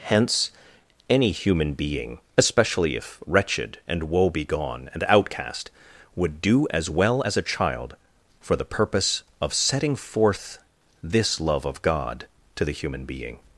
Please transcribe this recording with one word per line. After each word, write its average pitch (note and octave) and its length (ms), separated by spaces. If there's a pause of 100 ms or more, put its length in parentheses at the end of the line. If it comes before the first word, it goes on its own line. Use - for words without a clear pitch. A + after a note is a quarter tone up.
Hence, - 460 (600)
any B2 220
human D#2+ 420
being, C#2 460 (180)
especially F2+ 580
if - 300
wretched D2 520 (100)
and E2 160
woe F2 260
begone D2+ 640
and F2+ 140
outcast, - 640 (440)
would E2 260
do B2+ 300
as E2 180
well G#2+ 360
as - 120
a F#2 60
child C#2 540 (440)
for E2+ 160
the - 80
purpose - 580 (180)
of D#2 120
setting C#3+ 440
forth - 640 (440)
this G#2 380
love D2+ 240
of C#2 180
God C#2 440 (300)
to G2 80
the D2 80
human C2+ 320
being. A#1+ 340 (180)